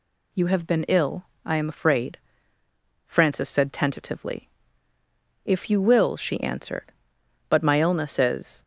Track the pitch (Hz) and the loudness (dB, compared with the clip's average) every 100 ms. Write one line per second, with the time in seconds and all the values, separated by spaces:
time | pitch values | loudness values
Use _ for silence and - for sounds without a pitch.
0 | _ _ _ - 175 185 165 165 - 185 | _ _ _ -2 0 0 0 -2 2 2
1 | 143 165 - _ - 156 151 - 165 131 | 2 -4 -12 _ -4 -2 -2 0 2 2
2 | 127 - _ _ _ _ _ _ _ _ | -2 -12 _ _ _ _ _ _ _ _
3 | _ - 156 - 143 - 139 - 143 - | _ 2 2 2 -2 0 0 0 -2 -2
4 | - - - - _ _ _ _ _ _ | -10 -8 -8 -10 _ _ _ _ _ _
5 | _ _ _ _ - 185 - 208 196 240 | _ _ _ _ -4 -4 0 0 4 4
6 | 151 151 - - - 131 - - - _ | 2 -2 -6 -4 -4 -6 -8 -10 -10 _
7 | _ _ _ _ _ 156 156 147 165 175 | _ _ _ _ _ 0 2 2 2 0
8 | 151 - 123 - - - | -4 0 0 0 -10 -20